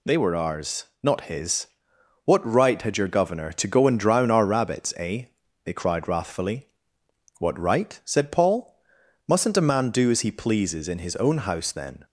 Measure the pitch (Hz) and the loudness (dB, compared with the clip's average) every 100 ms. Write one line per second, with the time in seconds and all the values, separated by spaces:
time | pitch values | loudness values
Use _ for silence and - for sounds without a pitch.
0 | - 156 101 85 80 78 76 - - _ | 0 2 2 0 -2 -4 -8 -10 -12 _
1 | 139 - - 76 85 - - _ _ _ | -2 -2 -4 -8 -4 -4 -6 _ _ _
2 | _ _ - 123 117 120 131 117 113 101 | _ _ 2 2 4 4 4 2 -4 -2
3 | 98 101 92 82 80 - 101 127 135 117 | 0 0 0 -2 -8 -6 2 4 4 4
4 | 104 117 123 113 101 110 98 73 - - | 2 4 4 4 4 0 -2 -4 -8 -6
5 | 87 110 123 _ _ _ - 90 90 85 | -6 -6 -10 _ _ _ -12 -4 -2 -2
6 | 82 85 82 - 92 120 _ _ _ _ | -2 -4 -4 -6 -4 -6 _ _ _ _
7 | _ _ _ _ 85 - 85 127 214 - | _ _ _ _ -4 -2 0 0 -2 -12
8 | - 151 143 - 175 226 - _ _ _ | -2 -2 0 2 2 2 -4 _ _ _
9 | _ _ - 180 226 196 156 135 127 117 | _ _ 0 0 2 2 2 2 2 2
10 | 123 117 110 - 117 110 92 80 78 85 | 2 2 -2 -4 -2 0 0 -4 -6 -6
11 | 87 - 127 156 98 85 - - 69 65 | -6 0 0 0 -2 -4 -6 -8 -12 -14
12 | - | -20